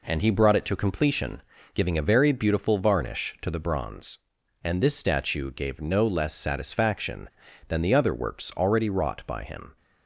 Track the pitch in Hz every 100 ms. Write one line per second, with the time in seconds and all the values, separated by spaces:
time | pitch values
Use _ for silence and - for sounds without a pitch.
0 | - 80 110 98 107 104 - 95 101 -
1 | 147 - 62 53 _ - - - 90 82
2 | 76 117 147 131 107 101 - 104 104 95
3 | 60 - - - - 80 82 73 55 50
4 | - - _ _ _ _ 85 90 131 -
5 | - 71 - 76 67 65 69 65 76 95
6 | 113 87 76 - - 69 - - 110 98
7 | - 50 50 _ - - - 80 85 135
8 | 120 62 58 - - - 95 110 110 95
9 | 73 55 - 57 52 50 - _ _ _